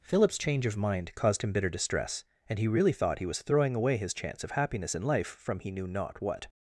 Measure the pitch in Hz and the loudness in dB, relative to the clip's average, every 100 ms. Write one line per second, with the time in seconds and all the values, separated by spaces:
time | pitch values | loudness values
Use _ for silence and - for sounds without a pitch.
0 | - 190 208 - 151 139 123 104 104 95 | 2 4 4 2 -2 0 0 0 0 0
1 | 87 - 110 101 104 98 95 87 - 73 | -4 2 2 4 0 0 0 -2 -2 -2
2 | - - _ _ _ 104 110 113 190 - | -2 -8 _ _ _ -2 2 4 4 4
3 | 87 82 90 76 - 147 139 120 123 120 | 0 0 -4 -4 2 2 4 2 2 0
4 | 95 - - - - - 143 101 87 82 | -2 -4 -6 -6 -6 -2 -2 -2 -4 -2
5 | 120 131 85 - - 95 101 95 92 95 | 0 0 0 -6 -6 -4 -4 -6 -4 -4
6 | 92 - 101 - - _ _ | -4 -4 -4 -4 -8 _ _